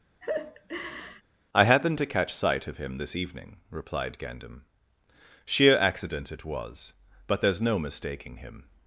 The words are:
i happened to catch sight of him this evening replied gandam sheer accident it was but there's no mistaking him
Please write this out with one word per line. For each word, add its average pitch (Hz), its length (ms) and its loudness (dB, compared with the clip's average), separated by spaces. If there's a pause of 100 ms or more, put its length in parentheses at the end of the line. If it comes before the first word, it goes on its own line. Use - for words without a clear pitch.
(1500)
i 101 120 8
happened 139 320 6
to 147 80 0
catch - 280 0
sight 71 320 0
of 71 120 -10
him 65 180 -6
this 71 180 -6
evening 87 440 -8 (120)
replied 67 500 -6
gandam 60 440 -12 (800)
sheer 139 320 6
accident 80 540 0
it 76 140 -12
was 60 500 -8 (320)
but 101 140 2
there's 98 220 4
no 113 160 2
mistaking 69 600 -6
him 55 300 -16 (180)